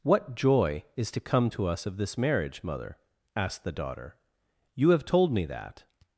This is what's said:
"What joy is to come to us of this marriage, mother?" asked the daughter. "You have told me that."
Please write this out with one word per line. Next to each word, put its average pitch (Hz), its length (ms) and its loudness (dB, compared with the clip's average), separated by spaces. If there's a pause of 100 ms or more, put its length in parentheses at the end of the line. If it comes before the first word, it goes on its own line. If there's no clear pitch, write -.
"What 139 320 2
joy 104 480 4 (120)
is 113 160 -4
to - 80 -4
come 120 320 2
to 104 180 -2
us 87 180 -2
of 95 120 -6
this 101 200 -4
marriage, 117 460 -2
mother?" 65 340 -8 (380)
asked 98 280 -4
the 90 80 -6
daughter. 67 460 -10 (580)
"You 147 160 4
have 165 140 2
told 180 280 2
me 95 120 0
that." 60 380 -12 (340)